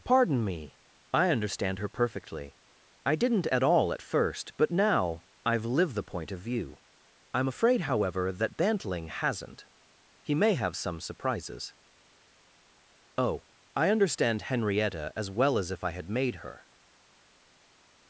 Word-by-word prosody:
"Pardon 245 - +5
me, 80 -8 -6 0.3
I 180 +1 +5
understand 105 - 0
her 105 - -2
perfectly. 105 -11 -4 0.5
I 155 - +4
didn't 230 -4 +2
at 130 0 +2
all - - +5
at - - -5
first, - - -1
but 155 - +3
now 90 - +2 0.2
I've 115 -1 +1
lived 135 +2 +2
the 100 - -2
point 90 +2 -8
of 95 - -6
view. 120 +4 -5 0.5
I'm 130 +2 +2
afraid, 230 - +3
however, 95 - 0
that 110 +4 -2
Bantling 95 - 0
hasn't; 75 -4 -4 0.6
he 145 - 0
may 210 +7 +5
have 90 - -1
some 85 -4 -4
surprises. - - -5 1.4
Oh, - - 0 0.3
I - - +4
understand 165 - +3
Henrietta 105 - 0
as 110 -3 -4
well 130 +8 +3
as 95 -1 -2
if 95 - -7
I 90 - -1
had 90 +3 -10
made 125 +2 0
her!" - - -14
115 Hz, 145 wpm, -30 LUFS, 95-150 Hz, 1.4 s, Pardon